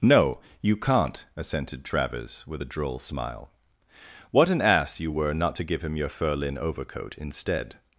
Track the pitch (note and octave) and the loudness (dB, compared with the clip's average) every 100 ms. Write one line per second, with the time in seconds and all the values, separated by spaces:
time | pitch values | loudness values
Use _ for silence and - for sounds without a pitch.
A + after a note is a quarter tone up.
0 | A#2+ C#3 C#2+ B1 - - G#2 G#2 - C3 | 8 6 6 -2 -14 -2 0 2 2 2
1 | C2+ - - - D#2 D#2 C2+ B1+ - D#2 | 2 -4 -14 -4 -2 -2 -4 -10 -4 -2
2 | C2 B1 A1+ - - D2+ C2+ D#2 C#2+ B1+ | -2 -4 -8 -12 -10 -10 -8 -4 -4 -4
3 | - C#2+ A#1+ A1 - _ _ _ _ - | -6 -6 -6 -10 -16 _ _ _ _ -20
4 | - - - B2+ E3+ F3 G#2+ F2 C#2+ - | -20 -20 2 4 4 4 6 4 2 -4
5 | D#2+ D2+ D2+ D#2 E2+ - E2 E2 D#2+ D#2 | -2 0 0 2 0 -2 -2 -2 -2 -2
6 | C#2+ - D#2+ D2 C#2+ C2+ D#2+ D2+ C2 - | -4 -2 -2 0 -2 -2 -4 -4 -8 -10
7 | G1+ - D2 - - D#2+ A1+ - _ | -12 -10 -8 -6 -2 -2 -4 -14 _